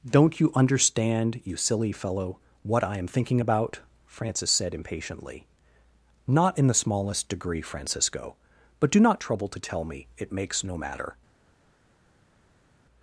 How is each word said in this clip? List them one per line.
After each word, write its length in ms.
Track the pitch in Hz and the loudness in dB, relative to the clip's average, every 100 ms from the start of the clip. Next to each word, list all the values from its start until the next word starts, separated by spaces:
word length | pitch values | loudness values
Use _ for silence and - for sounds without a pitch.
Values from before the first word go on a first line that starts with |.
| 127 | 6
"Don't 300 | 139 156 - | 6 6 4
you 120 | 156 | 2
understand, 840 | - 131 135 - - 113 113 113 117 | 4 4 4 2 2 0 2 0 -4
you 120 | 98 | -10
silly 360 | 85 - 110 113 | -4 -2 0 -2
fellow, 480 | 95 98 95 92 - _ _ | -4 -6 -4 -6 -8 _ _
what 200 | 104 117 | -2 0
I 140 | - 101 | 0 -4
am 100 | 90 | -2
thinking 320 | 131 120 123 | -2 0 0
about?" 420 | 117 110 113 - - _ _ | 2 2 0 -6 -18 _ _
Francis 440 | - 113 - 85 | -10 -6 -4 -2
said 240 | - 90 | 0 -2
impatiently. 720 | 82 - 82 - 82 67 64 _ _ _ _ _ _ _ _ - | -6 -8 -10 -8 -12 -12 -16 _ _ _ _ _ _ _ _ 2
"Not 320 | 143 185 - | 4 4 4
in 100 | 135 | 4
the 60 | |
smallest 540 | 113 113 101 101 95 - | 4 0 -2 -2 -4 -6
degree, 320 | 92 90 82 | -6 -4 -4
Francisco; 760 | - 73 71 - - - 58 - _ _ _ _ | -6 -10 -8 -4 -4 -4 -12 -16 _ _ _ _
but 100 | 143 | 4
do 80 | 208 | 6
not 220 | 233 196 | 6 4
trouble 280 | - 107 101 | -2 -4 -4
to 120 | 92 | -8
tell 240 | - 90 | -8 -6
me 240 | 82 69 - - | -6 -10 -14 -12
it 160 | 101 | -8
makes 320 | 98 98 - | -6 -4 -6
no 140 | 95 87 | -6 -6
matter. 380 | 71 71 - - _ _ _ _ _ _ _ _ _ _ _ _ _ _ _ _ _ _ | -8 -8 -10 -12 _ _ _ _ _ _ _ _ _ _ _ _ _ _ _ _ _ _